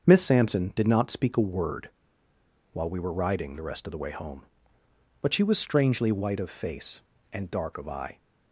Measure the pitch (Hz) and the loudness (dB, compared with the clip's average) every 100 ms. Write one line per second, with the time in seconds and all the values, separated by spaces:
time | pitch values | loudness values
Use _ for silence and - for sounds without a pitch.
0 | - 185 - 127 113 95 92 - 110 113 | 8 8 8 4 4 0 -2 0 4 4
1 | 123 - 123 123 101 90 80 67 - _ | 2 0 0 0 0 -2 -4 -6 -12 _
2 | _ _ _ _ _ _ _ 82 82 90 | _ _ _ _ _ _ _ -6 -4 -4
3 | 90 85 - 95 71 71 78 - - 78 | -4 -2 -2 -2 -4 -8 -8 -8 -8 -8
4 | 71 - 85 69 _ _ _ _ _ _ | -8 -8 -12 -12 _ _ _ _ _ _
5 | _ _ 143 - 208 208 - 147 135 120 | _ _ -2 0 2 2 2 2 2 2
6 | 113 98 101 101 90 - 90 69 - - | 0 0 -2 -4 -6 -8 -8 -6 -8 -8
7 | _ _ _ 101 92 98 80 - 73 69 | _ _ _ -10 -6 -4 -6 -8 -10 -8
8 | 65 - _ _ _ | -8 -12 _ _ _